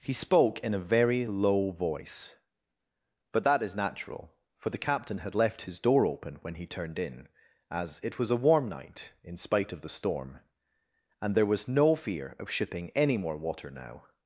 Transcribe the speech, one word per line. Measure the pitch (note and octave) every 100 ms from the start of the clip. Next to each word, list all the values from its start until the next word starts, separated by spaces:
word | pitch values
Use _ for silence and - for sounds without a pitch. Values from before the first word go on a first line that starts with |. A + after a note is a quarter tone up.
He | -
spoke | C3 - F3+ B2 -
in | A#2
a | G2+
very | F2 A2+ A#2+ B2
low | A#2+ G2 G2+ G2 G2
voice, | F2 F2 C#2+ - - - - _ _ _ _ _ _ _ _ _
but | A2+
that | A#2+ C#3+
is | G#2+
natural, | G2 G2+ - - - - _ _
for | _ -
the | -
captain | - C#3+ - G2
had | G2+
left | G2 A2+ -
his | - E2+
door | A#2 C3+
open | F#2 C#2+ - D2
when | F2
he | E2
turned | F2 - E2 D#2+
in, | F2 B1 C2 _ _ _ _
as | D#2 E2+ -
it | A2+ -
was | A2+
a | A#2+
warm | C#3 D#3 A#2+
night | C#2+ - - - _
in | F2+
spite | F2 - G#2+ G2
of | E2
the | D#2
storm, | - G2+ D2+ C2 C#2 _ _ _ _ _ _ _ _
and | G#2
there | G2+
was | G#2 G#2 -
no | C3+ D3+
fear | D#3 - E2 C2+ -
of | G#2
shipping | - G#2 F2+ F2
any | C#3 D3 A#2
more | F2 D#2
water | D#2+ D#2 D2
now. | C2+ B1 C2+ - _